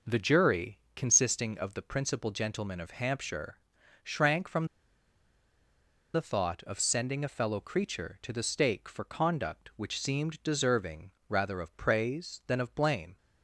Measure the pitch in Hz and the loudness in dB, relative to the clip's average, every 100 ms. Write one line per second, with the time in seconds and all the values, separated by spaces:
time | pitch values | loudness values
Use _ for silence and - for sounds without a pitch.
0 | - 110 - 156 175 90 90 - _ - | 0 0 4 6 6 2 -2 -12 _ -6
1 | 127 - 123 - 117 98 98 - - 139 | 4 4 4 0 -4 -4 -6 -6 -6 -4
2 | 139 - 113 101 110 107 101 87 82 - | -2 -2 -4 -2 -4 -2 -6 -6 -8 -4
3 | 123 139 - 78 - - _ _ - - | -2 -2 -4 -6 -8 -14 _ _ -20 -18
4 | - - 147 160 190 165 160 _ _ _ | -10 2 4 4 0 -2 -2 _ _ _
5 | _ _ _ _ _ _ _ _ _ _ | _ _ _ _ _ _ _ _ _ _
6 | _ 165 - 107 87 87 - 101 - 120 | _ -4 0 0 0 -2 -8 -2 2 2
7 | 127 135 143 - 110 104 - 185 202 - | 0 -2 -4 0 0 0 0 -2 -2 -4
8 | 85 - - - - - 139 98 - - | -8 -10 -6 -4 -4 4 4 4 -6 -10
9 | - - 165 165 85 - - - 104 - | -10 0 2 2 -2 -6 -16 -10 -6 -4
10 | - 139 160 156 - 143 131 120 90 78 | -2 -2 -2 -4 -2 2 4 2 0 -10
11 | 95 _ _ 101 98 92 82 - - 110 | -16 _ _ 2 2 -2 -6 -2 2 4
12 | 113 147 - - - 127 123 - 151 120 | 2 -4 -8 -14 -2 -2 0 2 2 2
13 | 80 - _ _ | -6 -18 _ _